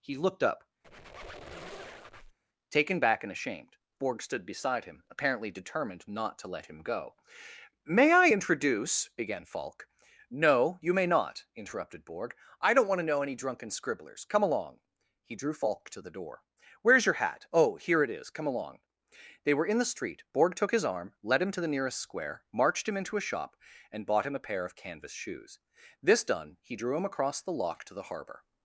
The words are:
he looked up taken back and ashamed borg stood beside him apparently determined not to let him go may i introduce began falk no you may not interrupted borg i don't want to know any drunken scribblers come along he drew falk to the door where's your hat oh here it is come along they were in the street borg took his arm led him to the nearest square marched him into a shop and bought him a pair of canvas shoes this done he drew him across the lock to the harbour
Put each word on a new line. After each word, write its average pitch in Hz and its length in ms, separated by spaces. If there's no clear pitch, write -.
he 139 160
looked 185 240
up 120 220
taken 156 300
back 113 240
and 104 80
ashamed 87 460
borg 127 220
stood 110 240
beside 117 400
him 78 240
apparently 117 420
determined 95 560
not 107 320
to 98 100
let 82 180
him 78 160
go 90 320
may 240 240
i 359 200
introduce 143 800
began 98 360
falk - 420
no 143 500
you 170 140
may 190 100
not 151 400
interrupted 92 500
borg 90 300
i 202 140
don't 240 140
want 190 120
to 170 60
know 147 160
any 139 140
drunken 123 340
scribblers 80 560
come 208 160
along 98 400
he 120 120
drew 139 180
falk - 380
to - 120
the 87 100
door 80 340
where's 240 220
your 180 100
hat - 360
oh 143 240
here 160 260
it 123 100
is 78 180
come 156 180
along 95 320
they 147 100
were 147 120
in 214 140
the 247 60
street 90 460
borg 170 240
took 202 160
his 214 140
arm 92 360
led 123 200
him 190 100
to 185 100
the 170 60
nearest 135 320
square 76 520
marched 135 360
him 104 80
into 98 200
a 101 100
shop - 300
and 107 160
bought 107 200
him 139 100
a - 100
pair 95 180
of - 120
canvas 78 360
shoes 65 460
this 202 220
done 80 380
he - 160
drew 120 200
him 185 100
across 143 360
the 190 100
lock 90 340
to - 80
the 92 100
harbour - 400